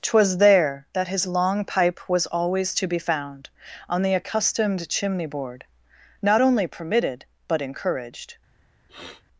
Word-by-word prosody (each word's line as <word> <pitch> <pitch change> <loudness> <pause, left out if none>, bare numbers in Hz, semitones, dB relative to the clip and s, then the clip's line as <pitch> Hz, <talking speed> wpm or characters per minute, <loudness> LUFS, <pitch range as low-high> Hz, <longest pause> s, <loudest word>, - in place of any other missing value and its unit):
'Twas 200 -5 +3
there 165 -9 +5
that 185 -1 -1
his 190 0 0
long 185 +3 0
pipe 180 -3 -1
was 180 -1 +2
always 180 +2 -1
to 190 - 0
be 175 0 -1
found 145 -5 -4 0.4
on 175 +1 -1
the 190 0 +2
accustomed 205 -2 -1
chimney 190 -5 -2
board, 130 -4 -8 0.6
not 210 +3 +4
only 250 -7 +3
permitted 165 - -3 0.2
but 160 -2 0
encouraged. 130 -3 -6
180 Hz, 135 wpm, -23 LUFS, 155-195 Hz, 0.6 s, there